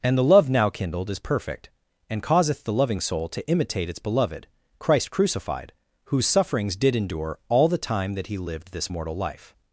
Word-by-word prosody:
And 125 +1 +3
the 130 - +4
love 180 +1 +8
now 125 -5 +4
kindled 95 -2 -6
is 100 -1 -5
perfect - - -4 0.4
and 110 -2 -5
causeth 155 -3 +2
the 110 - -3
loving 115 -4 +1
soul 80 -2 -2
to - - -8
imitate 150 - 0
its 85 - -8
Beloved, 115 +3 -2 0.3
Christ - - +2
crucified, - - -1 0.3
whose 130 -4 +1
sufferings 125 - +2
did 135 +6 +3
endure 80 -8 -4
all 125 +6 +5
the 175 +1 0
time 100 - -3
that 95 -1 -6
He 105 - -5
lived 85 0 -9
this 90 +1 -4
mortal 80 -2 -6
life. - - -7
105 Hz, 190 wpm, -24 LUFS, 90-135 Hz, 0.4 s, love